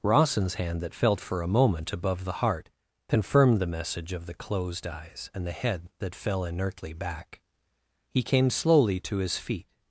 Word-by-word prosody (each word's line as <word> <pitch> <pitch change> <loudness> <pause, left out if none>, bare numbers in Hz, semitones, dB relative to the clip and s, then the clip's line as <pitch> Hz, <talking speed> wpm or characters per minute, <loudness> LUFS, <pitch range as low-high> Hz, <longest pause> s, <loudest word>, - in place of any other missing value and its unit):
Rawson's 105 - +4
hand 85 -1 -3
that 85 - -7
felt 110 -4 +3
for 90 - -4
a 85 - -4
moment 95 -6 +3
above 95 +1 -2
the 95 - -5
heart, - - 0 0.4
confirmed 120 +2 +5
the 95 - 0
message 85 +1 -5
of 85 -1 -7
the 85 - -9
closed 90 -1 -4
eyes 80 0 -10
and 90 -2 -6
the 85 - -4
head 90 -2 -3
that 95 -3 -6
fell 95 -3 -2
inertly 90 -1 -5
back. 85 -1 -8 0.7
He 130 - +1
came 130 +2 +4
slowly 125 - +5
to 100 - -4
his 95 -2 0
feet. - - -6
95 Hz, 180 wpm, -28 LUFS, 85-105 Hz, 0.7 s, confirmed